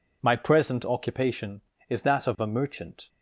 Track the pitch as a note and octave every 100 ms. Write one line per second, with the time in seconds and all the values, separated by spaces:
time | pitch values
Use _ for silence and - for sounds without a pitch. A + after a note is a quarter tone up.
0 | _ _ B2 A#2+ - D#3 C#3+ B2 - B2
1 | - - C3 - G#2 G2+ _ _ _ A#2+
2 | C#3+ C#3 - A2 G#2+ A2+ C#3 - E2+ -
3 | - _